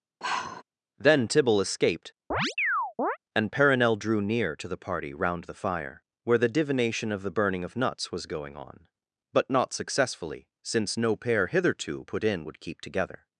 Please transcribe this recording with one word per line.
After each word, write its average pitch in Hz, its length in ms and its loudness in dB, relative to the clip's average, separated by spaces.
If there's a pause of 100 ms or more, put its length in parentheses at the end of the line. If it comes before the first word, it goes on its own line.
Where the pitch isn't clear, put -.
(960)
Then 131 300 6
Tibble 120 320 6
escaped, 95 540 0 (1200)
and 107 160 0
Perronel 123 460 4
drew 104 240 0
near 101 340 -2
to - 120 -12
the 87 100 -6
party 78 360 -6
round 87 300 -2
the - 160 -14
fire, 82 420 -4 (220)
where 117 140 4
the 117 100 4
divination 120 640 0
of 98 100 -4
the 98 100 -4
burning 95 320 0
of 85 120 -10
nuts 120 340 -2
was 82 160 -6
going 73 300 -8
on, 69 320 -16 (460)
but - 160 2
not 127 240 0
successfully, 85 760 -4 (140)
since - 340 -2
no 113 200 0
pair 107 320 0
hitherto 117 580 -2
put - 200 -4
in 90 220 -2
would 76 160 -12
keep - 220 -12
together. - 440 -4 (140)